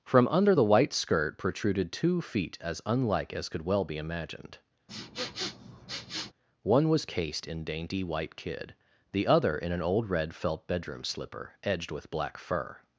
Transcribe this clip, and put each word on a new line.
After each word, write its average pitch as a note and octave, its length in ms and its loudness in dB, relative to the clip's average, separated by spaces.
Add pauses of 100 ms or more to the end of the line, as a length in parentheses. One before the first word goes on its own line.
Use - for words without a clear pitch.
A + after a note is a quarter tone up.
From B2 240 8
under F#3+ 280 6
the C#3+ 100 6
white G#2+ 300 6
skirt - 440 0
protruded F#2+ 540 0
two F3 300 0
feet - 400 -4
as E2+ 240 -6
unlike G#2 480 0
as - 160 -6
could D#2+ 180 -6
well G2 180 2
be D#2 140 -6
imagined. D#2+ 600 -8 (2000)
One C3+ 260 4
was D#3 160 2
cased - 420 -6
in D#2+ 160 -6
dainty E2 400 -4
white D#2+ 320 -4
kid, - 400 -10 (360)
the G2 160 0
other G#2+ 300 4
in E2+ 140 -4
an F2 100 0
old G2 280 0
red E2 260 0
felt D#2+ 320 -4
bedroom D#2 360 -4
slipper, - 500 -8 (100)
edged F2 280 -2
with D2 200 -8
black D2+ 260 -4
fur. - 420 -6 (200)